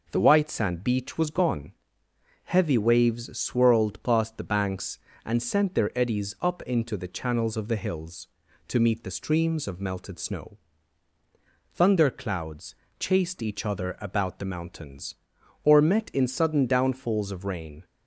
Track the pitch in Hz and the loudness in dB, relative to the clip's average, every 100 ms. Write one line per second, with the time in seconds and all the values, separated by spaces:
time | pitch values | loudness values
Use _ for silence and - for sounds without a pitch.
0 | _ 185 131 156 151 - 101 87 107 127 | _ 2 6 6 2 -2 -2 0 0 -2
1 | 127 - 156 - 170 80 73 _ _ _ | -2 -4 -2 0 0 0 -8 _ _ _
2 | _ _ _ _ - 180 160 123 107 120 | _ _ _ _ 0 0 2 2 4 4
3 | 120 117 117 - - 123 127 113 107 - | 4 0 -10 -8 -4 4 4 6 2 -2
4 | - 113 110 - 92 104 101 95 - - | 0 0 0 -6 -2 0 0 -2 -8 -12
5 | _ - - 120 - 202 196 151 104 123 | _ -16 -2 -2 0 0 0 0 0 0
6 | 123 104 101 - - - - 123 110 95 | 0 0 -4 -4 -4 -4 -2 -2 0 -4
7 | 90 - 127 120 113 110 107 110 101 80 | -6 -6 -2 0 -2 -4 -2 -2 -2 -6
8 | 82 - - _ _ _ - 120 117 113 | -8 -14 -20 _ _ _ -4 2 2 2
9 | - - - 156 165 160 104 92 98 92 | -4 -10 -2 0 2 -2 -4 -4 -4 -4
10 | - 90 - 90 - - _ _ _ _ | -8 -10 -6 -6 -8 -18 _ _ _ _
11 | _ _ _ _ _ _ _ - 190 185 | _ _ _ _ _ _ _ 2 4 6
12 | 143 - 113 92 80 78 - - _ _ | 4 2 -4 -4 -6 -10 -16 -20 _ _
13 | - 185 180 - 110 104 107 98 92 - | -2 0 0 -4 -6 -4 -4 -2 -4 -6
14 | 101 104 95 - 98 90 87 - 73 69 | -4 -2 -2 -4 -6 -6 -8 -10 -14 -12
15 | - - _ _ _ _ 151 151 156 214 | -14 -16 _ _ _ _ 4 6 6 0
16 | 214 139 131 - 160 151 123 127 131 127 | 0 0 0 0 0 2 2 2 0 -2
17 | 123 107 101 95 98 90 80 76 - _ | -2 -2 -2 -4 -4 -6 -8 -14 -18 _